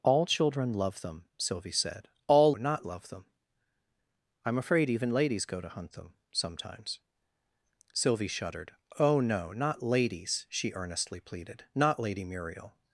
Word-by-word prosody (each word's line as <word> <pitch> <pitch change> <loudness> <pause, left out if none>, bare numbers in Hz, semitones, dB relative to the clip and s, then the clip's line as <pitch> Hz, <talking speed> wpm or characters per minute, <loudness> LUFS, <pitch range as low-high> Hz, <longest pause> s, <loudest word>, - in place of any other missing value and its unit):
"All 140 +6 +6
children 145 -8 +2
love 100 0 -3
them," 85 -1 -11
Sylvie - - -3
said. - - -1 0.2
"All 150 +1 +9
not 150 +2 -2
love 90 0 -10
them." - - -15 1.2
"I'm 115 +2 0
afraid 155 +4 +3
even 120 +1 0
ladies 125 -5 +1
go 95 - -7
to 85 - -11
hunt - - -13
them, - - -17 0.2
sometimes." 85 -3 -4 0.9
Sylvie 110 -4 +2
shuddered. - - -7 0.2
"Oh, 145 -1 +5
no, 100 -9 -1
not 145 +7 -2
ladies!" 120 -7 0
she - - -2
earnestly 90 0 -4
pleaded. 85 -1 -14
"Not 150 +2 +4
Lady 100 -3 -4
Muriel!" 90 -2 -10
115 Hz, 145 wpm, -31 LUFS, 90-145 Hz, 1.2 s, All